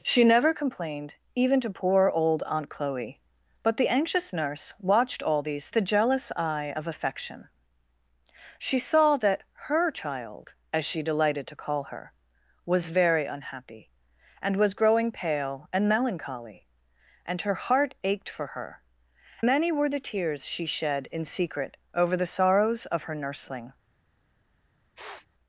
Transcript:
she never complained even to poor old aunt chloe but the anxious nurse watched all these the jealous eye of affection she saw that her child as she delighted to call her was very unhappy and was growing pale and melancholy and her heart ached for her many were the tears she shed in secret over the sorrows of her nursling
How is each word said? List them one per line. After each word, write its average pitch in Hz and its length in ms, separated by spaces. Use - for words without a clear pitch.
she - 200
never 247 320
complained 151 580
even 254 260
to 240 80
poor 190 400
old 160 380
aunt 156 240
chloe 131 500
but 226 160
the 262 120
anxious 320 440
nurse 147 460
watched 214 420
all 151 220
these 147 280
the 220 100
jealous 220 540
eye 151 400
of 156 100
affection - 640
she - 180
saw 302 400
that 202 240
her 320 360
child 123 640
as 156 100
she 160 180
delighted 151 460
to - 80
call 147 300
her - 260
was 170 240
very 165 360
unhappy 127 640
and 196 160
was 202 160
growing 226 400
pale 143 580
and 202 160
melancholy 151 800
and 180 140
her 202 160
heart 269 480
ached 196 260
for 147 180
her 110 360
many 311 280
were 294 160
the 277 100
tears 170 460
she - 220
shed 143 420
in 165 160
secret - 520
over 175 220
the 175 140
sorrows 202 560
of - 160
her 156 120
nursling 135 580